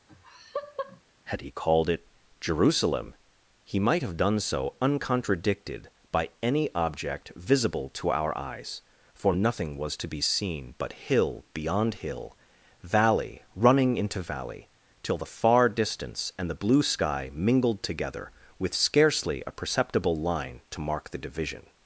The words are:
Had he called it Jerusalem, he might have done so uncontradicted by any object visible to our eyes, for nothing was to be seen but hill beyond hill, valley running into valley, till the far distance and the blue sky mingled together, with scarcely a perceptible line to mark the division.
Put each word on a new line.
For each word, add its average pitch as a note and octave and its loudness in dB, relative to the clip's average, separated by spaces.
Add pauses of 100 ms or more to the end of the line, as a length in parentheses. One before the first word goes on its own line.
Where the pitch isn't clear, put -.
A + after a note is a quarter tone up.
(1200)
Had - -6
he C2+ -14
called D#2+ 2
it E2 -2 (340)
Jerusalem, D#2 2 (480)
he - -2
might C3+ 2
have F#2 -6
done G2+ 2
so C#2 -4
uncontradicted G#2+ -2 (220)
by E2 0 (140)
any D3 0
object D#2 -4
visible F2 0
to - 0
our D#2 0
eyes, B2 -10 (320)
for G2 2
nothing F2+ 0
was D2+ -4
to F2 -8
be D#2 -6
seen D2 -4
but - -6
hill E2 0
beyond F#2+ 0
hill, A#1 -8 (480)
valley G2+ 2 (120)
running B2+ 6
into G2+ -2
valley, B1+ -8 (360)
till F#2 0
the D#2 -6
far A#2+ 4
distance - -4
and F2 -2
the D2+ -4
blue B2+ 4
sky C#2 -2
mingled A2+ 2
together, D2 -6 (260)
with F#2 0
scarcely C#3+ 2
a - -8
perceptible F2+ 0
line C#2 -4 (100)
to D#2+ -8
mark D2 -4
the D2+ -8
division. D2 -6 (220)